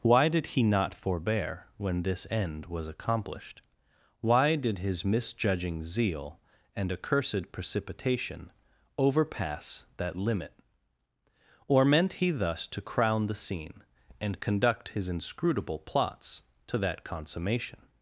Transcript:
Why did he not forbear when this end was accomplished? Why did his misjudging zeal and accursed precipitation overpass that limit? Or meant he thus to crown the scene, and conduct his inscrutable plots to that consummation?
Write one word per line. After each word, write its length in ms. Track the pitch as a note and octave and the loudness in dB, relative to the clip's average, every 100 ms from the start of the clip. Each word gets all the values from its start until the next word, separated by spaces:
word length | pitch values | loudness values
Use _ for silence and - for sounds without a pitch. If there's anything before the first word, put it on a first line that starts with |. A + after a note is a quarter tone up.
Why 280 | A2+ B2 D#3 | 8 6 6
did 180 | E3 D#3 | 2 2
he 160 | - | 2
not 320 | A2+ G2+ F#2 | 4 4 2
forbear 720 | - G2 F2 F2+ G#2+ E2 D#2+ - - | -2 -2 0 0 0 -2 -6 -14 -6
when 260 | G2 F2+ | -2 0
this 240 | F2+ F2+ - | 0 -2 -2
end 360 | A2 F2+ D#2 D#2 | -2 -2 -4 -6
was 220 | E2 D#2+ | -6 -6
accomplished? 720 | D#2+ - A#2 G2+ - - - _ _ _ _ _ _ | -6 -2 -2 -2 -12 -14 -20 _ _ _ _ _ _
Why 340 | A2+ B2 D3 D#3+ | 2 4 4 2
did 220 | B2 F#2+ | 0 0
his 260 | G2 F2 | -2 0
misjudging 800 | G2 A2+ - - G#2+ F#2 F2 E2 | 2 0 0 -2 0 0 -2 -4
zeal 560 | D#2+ G2 A2+ D2+ C#2+ - _ _ _ | -4 0 0 -2 -8 -14 _ _ _
and 160 | - F#2+ | -4 -2
accursed 640 | F#2 - C#3 C3+ G#2 E2+ | -4 0 0 0 -4 -4
precipitation 960 | - - G#2 F#2+ E2+ B2+ B2 - D#2 E2 _ _ _ _ - | -8 -4 -4 -4 -4 -2 -2 -4 -10 -14 _ _ _ _ 2
overpass 840 | C#3 C#3 D3+ - E2+ D2 - - - - | 2 4 0 -2 -2 -2 -6 -10 -12 -6
that 180 | F2 F2+ | -4 -2
limit? 380 | G#2 G#2 D2+ _ _ _ _ _ _ _ _ _ _ _ - | -2 -2 -4 _ _ _ _ _ _ _ _ _ _ _ 4
Or 180 | C3+ | 6
meant 300 | C3+ D3+ F#3 | 6 6 4
he 160 | - F3+ | 0 0
thus 380 | D3 F2 E2+ - | 2 -2 -2 -6
to 140 | - | -8
crown 440 | - - A2+ A2 G#2+ | -4 2 4 4 0
the 80 | |
scene, 500 | G#2+ - F2+ D2+ - _ _ _ - | -2 -4 -6 -8 -16 _ _ _ -6
and 200 | G#2+ F2+ | -6 -4
conduct 500 | - G2+ A#2+ A2+ - | 0 2 2 0 -6
his 180 | G#2+ F#2 | -4 -2
inscrutable 720 | F2 - - E3+ B2 E2 D#2+ | -4 -6 -2 0 0 -2 -8
plots 640 | - C#3+ B2 - - - _ _ - | -2 0 0 -4 -10 -10 _ _ -6
to 100 | A#2 | 0
that 260 | F#2+ - | 0 -2
consummation? 760 | - E2 D#2 - F2 A#2+ - - - _ | -8 -8 -6 -4 -2 -2 -4 -14 -20 _